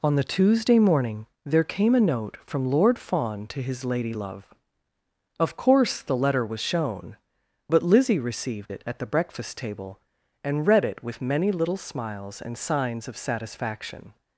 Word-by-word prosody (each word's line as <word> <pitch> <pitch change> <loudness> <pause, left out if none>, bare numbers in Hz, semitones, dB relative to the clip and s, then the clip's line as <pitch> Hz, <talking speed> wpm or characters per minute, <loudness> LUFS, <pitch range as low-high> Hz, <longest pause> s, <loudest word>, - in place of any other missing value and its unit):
On 150 -1 +3
the 140 - +3
Tuesday 225 - +4
morning 125 - +2 0.2
there 160 +3 +4
came 205 +8 +2
a 255 - +6
note 130 - 0
from 135 -3 -4
Lord 175 - +4
Fawn 110 - -3
to 135 +5 -7
his 130 0 -6
lady 120 -2 -2
love. 100 -2 -9 0.9
Of 165 - 0
course 260 -2 +4
the 130 - -2
letter 135 -1 +2
was 110 0 -7
shown, 160 +4 -3 0.5
but 165 +1 +4
Lizzie 225 +4 +5
received 120 -5 -5
it - - -9
at - - -7
the - - -5
breakfast - - -3
table, 95 -2 -9 0.5
and 150 +5 -1
read 215 -1 +7
it - - -5
with 120 -1 -9
many 145 +10 +1
little 175 0 -1
smiles 105 - -9
and 120 0 -9
signs 130 -7 -3
of 120 - -11
satisfaction. 115 -3 -7
135 Hz, 165 wpm, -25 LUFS, 115-175 Hz, 0.9 s, read